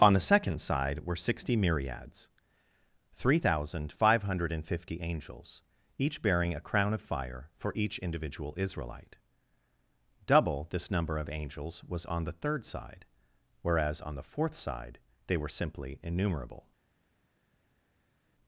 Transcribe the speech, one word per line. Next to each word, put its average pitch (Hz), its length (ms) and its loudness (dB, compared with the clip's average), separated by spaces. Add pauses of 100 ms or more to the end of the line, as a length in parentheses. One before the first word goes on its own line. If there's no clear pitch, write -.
On 104 120 10
the 95 140 4
second 101 320 4
side 71 460 0
were 87 220 -2
sixty 120 280 0
myriads, 76 760 0 (800)
three 139 240 2
thousand 78 560 0
five 110 320 4
hundred 87 300 0
and 78 120 -2
fifty 85 360 -4
angels, 82 640 -8 (360)
each 147 220 -2
bearing 87 340 4
a 76 60 -6
crown 104 320 2
of 107 80 -2
fire 65 560 -6
for - 180 -4
each 107 260 -2
individual 78 580 -4
Israelite. 73 580 -6 (1080)
Double 87 420 4
this - 220 -4
number 82 260 0
of 76 140 -4
angels 76 520 -6
was 87 220 -4
on 85 200 -2
the 80 140 -6
third 147 280 -4
side, - 400 -10 (560)
whereas 78 400 2
on 76 140 -6
the 67 120 -8
fourth 156 260 -2
side 58 440 -6 (300)
they 90 100 4
were 73 180 -4
simply 71 460 -4
innumerable. 85 640 0 (1800)